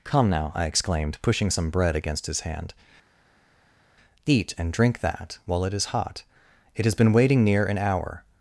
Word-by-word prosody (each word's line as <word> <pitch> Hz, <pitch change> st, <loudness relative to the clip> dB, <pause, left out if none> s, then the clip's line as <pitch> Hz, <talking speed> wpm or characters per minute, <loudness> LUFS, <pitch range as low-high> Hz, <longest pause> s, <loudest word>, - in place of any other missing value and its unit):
"Come 135 Hz, -8 st, +3 dB
now," 75 Hz, -3 st, -2 dB
I 85 Hz, -, -1 dB
exclaimed, 75 Hz, 0 st, -1 dB
pushing 105 Hz, -4 st, +1 dB
some 85 Hz, -2 st, -1 dB
bread 90 Hz, -1 st, +1 dB
against 75 Hz, 0 st, -4 dB
his -, -, -2 dB
hand, -, -, -9 dB, 1.5 s
"eat -, -, +2 dB
and 85 Hz, 0 st, -5 dB
drink 115 Hz, +4 st, +2 dB
that, -, -, -5 dB
while 90 Hz, 0 st, -2 dB
it 95 Hz, +2 st, -3 dB
is 100 Hz, -, -2 dB
hot: -, -, -4 dB, 0.5 s
it 110 Hz, -, -3 dB
has 110 Hz, -3 st, +2 dB
been 110 Hz, 0 st, +5 dB
waiting 125 Hz, 0 st, +6 dB
near 100 Hz, 0 st, +3 dB
an 100 Hz, +1 st, -2 dB
hour." 95 Hz, -3 st, -3 dB
95 Hz, 180 wpm, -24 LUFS, 85-110 Hz, 1.5 s, waiting